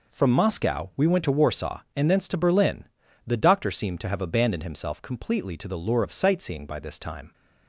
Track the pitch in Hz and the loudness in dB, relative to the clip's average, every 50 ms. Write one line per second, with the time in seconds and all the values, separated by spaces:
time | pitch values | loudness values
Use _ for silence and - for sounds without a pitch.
0 | _ _ _ - 143 127 120 147 202 220 - - - 92 69 71 85 92 _ - | _ _ _ 2 4 4 4 4 4 2 2 2 2 0 0 -2 -6 -8 _ 0
1 | 143 165 175 185 - 151 139 147 151 123 - - - - - - _ _ _ 139 | 2 2 2 2 2 0 2 4 4 4 2 0 -4 -4 -6 -8 _ _ _ 0
2 | 147 160 185 196 - - - 165 175 175 175 202 196 117 67 58 - _ _ _ | 2 4 4 2 2 -2 -2 0 2 4 4 4 2 2 0 -4 -12 _ _ _
3 | _ _ _ _ _ - 120 113 113 165 196 190 - 135 - - - 95 90 82 | _ _ _ _ _ -4 -2 4 4 4 4 4 0 -4 -2 -2 -4 -4 -4 -4
4 | - 98 98 90 95 85 82 113 120 117 92 80 80 82 76 - - 80 76 - | -4 -4 -2 -2 -4 -2 0 2 2 2 0 -2 -4 -6 -6 -4 -4 -4 -6 -6
5 | - - 127 117 - - 233 226 - 95 87 76 - 90 92 85 85 104 120 120 | -6 -10 -8 -8 -4 -4 -4 -4 -2 -6 -8 -8 -6 -6 -6 -4 -2 0 0 0
6 | 101 90 - - - 196 196 - - - 87 73 73 76 73 76 73 76 - - | 0 0 0 2 2 2 2 0 -4 -6 -6 -8 -8 -8 -10 -8 -8 -8 -10 -8
7 | - - 80 73 69 - _ _ _ _ _ _ _ | -8 -8 -10 -10 -14 -18 _ _ _ _ _ _ _